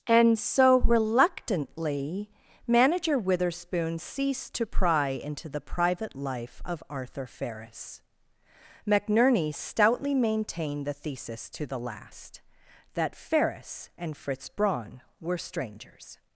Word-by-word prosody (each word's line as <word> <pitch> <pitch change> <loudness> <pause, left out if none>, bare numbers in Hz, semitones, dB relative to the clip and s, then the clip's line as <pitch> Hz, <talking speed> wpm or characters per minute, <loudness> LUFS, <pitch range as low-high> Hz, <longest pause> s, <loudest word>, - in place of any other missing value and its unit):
And 230 0 +7
so, 255 +3 +6
reluctantly, 205 - +1 0.3
Manager 280 +6 +4
Witherspoon 175 -3 -1
ceased 275 +9 -4
to 230 - 0
pry 165 -9 +2
into 145 +3 -6
the 150 0 -5
private 175 +4 -1
life 130 -3 -6
of 175 -3 -5
Arthur 135 -1 -7
Ferris. 115 -1 -9 0.9
McNerney 210 - +4
stoutly 240 - +2
maintained 215 - -1
the 145 - -2
thesis 135 -6 -8
to 150 - -6
the 135 -2 -6
last, 120 -3 -11 0.5
that - - -1
Ferris - - -2
and 160 -4 -6
Fritz 135 -1 -6
Braun 155 - -2 0.2
were 175 +2 -3
strangers. 110 -8 -9
175 Hz, 110 wpm, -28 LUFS, 140-225 Hz, 0.9 s, And